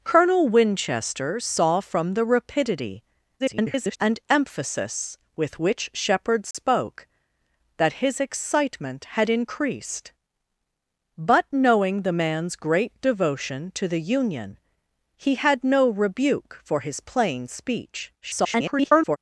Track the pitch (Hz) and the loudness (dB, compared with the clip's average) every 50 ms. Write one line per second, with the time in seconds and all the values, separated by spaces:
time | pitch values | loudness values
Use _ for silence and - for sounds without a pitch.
0 | _ - - 330 349 349 370 370 330 240 202 233 226 214 202 175 - - 131 117 | _ 6 6 6 6 6 4 4 2 4 4 4 4 4 0 -2 -2 -2 -2 -2
1 | - - - - 131 143 185 240 - - - - 175 160 165 190 - - - 175 | -4 -6 -6 -6 -6 -6 -6 -6 -6 -4 0 2 2 4 2 0 -2 -2 -2 -2
2 | 165 180 190 226 226 226 247 240 _ - - 294 277 226 185 147 127 104 95 110 | -2 0 -2 -2 0 2 0 0 _ -2 -2 -2 0 0 -2 -4 -6 -8 -8 -14
3 | _ _ _ _ _ _ _ _ 269 262 - - 220 - - 269 - - - _ | _ _ _ _ _ _ _ _ -4 -2 0 0 -2 0 -2 -4 -4 -4 -4 _
4 | 208 214 226 - _ _ 269 294 277 - - - 139 - - - 98 107 - - | 0 0 0 -2 _ _ 2 2 2 -2 -4 -6 -6 -4 -4 -4 -4 -4 -6 -8
5 | - - - _ _ _ _ - 160 165 - - 160 185 233 - - - - - | -10 -10 -12 _ _ _ _ -4 -4 -4 -4 -2 -2 -2 0 -2 -6 -10 -8 -6
6 | - - 190 185 _ - 233 226 202 - - - _ 262 254 190 120 104 _ - | 0 0 0 0 _ -2 -2 -2 -2 -8 -14 -6 _ 0 2 2 0 -4 _ -16
7 | - _ _ _ _ _ _ _ _ _ _ _ _ _ _ - 160 156 - - | -20 _ _ _ _ _ _ _ _ _ _ _ _ _ _ 2 2 2 2 0
8 | 247 277 240 - 277 - - - - - - 302 294 262 - - 151 131 127 135 | -2 -2 0 -2 -4 -4 -4 -10 -4 0 0 2 2 0 -4 -8 -8 -8 -8 -10
9 | - - - 220 220 214 226 233 240 - - - 294 269 151 110 - - - - | -14 -6 0 0 2 2 2 0 -2 -4 -4 -4 -4 -4 -4 -6 -10 -10 -12 -12
10 | _ - _ _ _ _ _ _ _ _ _ _ _ _ _ _ _ _ _ _ | _ -16 _ _ _ _ _ _ _ _ _ _ _ _ _ _ _ _ _ _
11 | _ _ _ - 160 170 247 330 359 _ - 269 262 247 233 208 196 185 196 202 | _ _ _ -6 2 4 4 4 4 _ 0 2 4 6 6 4 4 2 0 -2
12 | 190 196 170 175 165 160 160 160 170 175 - _ - 156 160 170 247 - _ _ | -2 0 0 0 0 0 0 -2 -4 -6 -8 _ -2 0 2 2 0 -2 _ _
13 | - 262 240 185 170 151 139 131 - - 139 135 160 185 _ - 202 175 175 165 | 0 0 2 2 0 0 0 -2 -6 -8 -8 -8 -8 -10 _ -6 -4 -2 -2 -4
14 | 156 175 247 277 262 220 160 120 107 95 101 _ _ _ _ _ _ _ _ _ | -2 0 0 0 0 0 -2 -4 -8 -10 -14 _ _ _ _ _ _ _ _ _
15 | _ _ _ _ - 285 269 233 - 294 285 240 - 262 269 269 262 247 208 196 | _ _ _ _ -2 0 0 2 2 2 2 2 2 2 4 4 4 2 2 2
16 | 208 202 185 - 262 294 233 - _ _ - - _ - 160 147 - 151 135 - | 0 0 0 0 0 0 0 0 _ _ -20 -20 _ -2 -2 -2 -2 -6 -10 -10
17 | _ - - 262 226 180 131 123 123 123 - - _ - 240 160 - _ - - | _ -4 -2 0 0 0 -2 -6 -8 -10 -14 -10 _ -4 -4 -4 -6 _ -12 -12
18 | - - _ _ - - - - 190 - - 226 143 - - 277 277 - 294 320 | -12 -12 _ _ -14 -12 -2 -2 -2 0 0 -2 -2 0 0 0 4 4 4 4
19 | 320 - 151 - | 4 2 0 -2